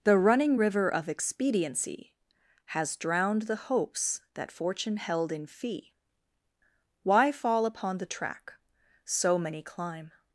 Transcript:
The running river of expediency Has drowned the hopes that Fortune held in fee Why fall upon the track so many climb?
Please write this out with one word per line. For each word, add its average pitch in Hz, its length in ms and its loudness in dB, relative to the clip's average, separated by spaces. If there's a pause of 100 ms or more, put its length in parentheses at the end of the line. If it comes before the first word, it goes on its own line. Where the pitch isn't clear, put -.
The 202 140 8
running 254 400 6
river 208 340 2
of 165 200 -2
expediency - 1040 -4 (520)
Has 156 280 -4
drowned 190 480 0
the 220 140 -4
hopes - 680 -2 (140)
that - 160 -8
Fortune 190 480 -4
held 165 340 -2
in 151 140 -6
fee - 480 -10 (1080)
Why 233 280 6
fall 226 340 0
upon 190 340 -4
the 180 60 -6
track - 500 -10 (500)
so 180 320 0
many 156 240 -4
climb? 160 500 -12 (220)